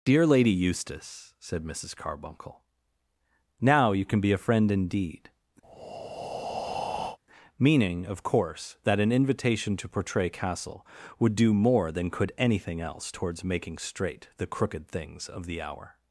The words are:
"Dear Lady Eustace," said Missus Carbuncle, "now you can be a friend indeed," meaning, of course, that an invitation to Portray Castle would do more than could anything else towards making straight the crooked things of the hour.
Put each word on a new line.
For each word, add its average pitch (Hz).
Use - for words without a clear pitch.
"Dear 151
Lady 131
Eustace," 90
said 82
Missus -
Carbuncle, 76
"now 127
you 98
can 107
be 101
a 98
friend 110
indeed," 95
meaning, 101
of 101
course, -
that 101
an 104
invitation 123
to -
Portray 95
Castle -
would 113
do 110
more 104
than 87
could 95
anything 98
else -
towards 87
making 87
straight -
the -
crooked 80
things 80
of 95
the 85
hour. 73